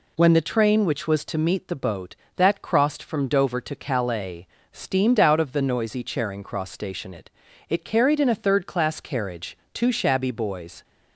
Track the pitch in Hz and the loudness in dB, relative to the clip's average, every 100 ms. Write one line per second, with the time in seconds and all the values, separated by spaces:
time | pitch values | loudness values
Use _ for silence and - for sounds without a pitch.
0 | _ - 170 165 - 226 208 214 196 147 | _ 2 4 4 2 2 4 4 2 -2
1 | - 156 - 156 160 185 - 143 120 98 | 0 -2 -2 -2 0 -2 -4 -4 -2 -4
2 | 92 - _ - 185 - - 156 147 - | -8 -16 _ 2 2 2 0 2 2 -2
3 | - 147 135 143 135 123 - - - 127 | -6 -4 2 2 2 -2 -6 -10 -2 -2
4 | 123 113 95 87 - _ _ - - 190 | 0 -2 -4 -10 -14 _ _ -20 -4 0
5 | 214 233 165 156 147 143 135 123 113 127 | 2 4 4 4 2 0 0 0 -2 -6
6 | - 143 110 98 98 101 92 - 101 95 | -6 -4 -4 -6 -8 -6 -8 -8 -8 -8
7 | 95 85 - _ _ - _ 170 - 220 | -12 -14 -18 _ _ -20 _ -6 0 2
8 | 262 302 269 214 196 196 - 180 156 - | 2 4 2 2 2 0 0 -2 -2 -2
9 | - 127 101 87 - - _ - 247 - | -6 -4 -4 -8 -12 -16 _ -2 -2 0
10 | 160 131 127 117 107 92 85 - _ _ | 0 0 -2 -2 -4 -4 -10 -16 _ _
11 | _ | _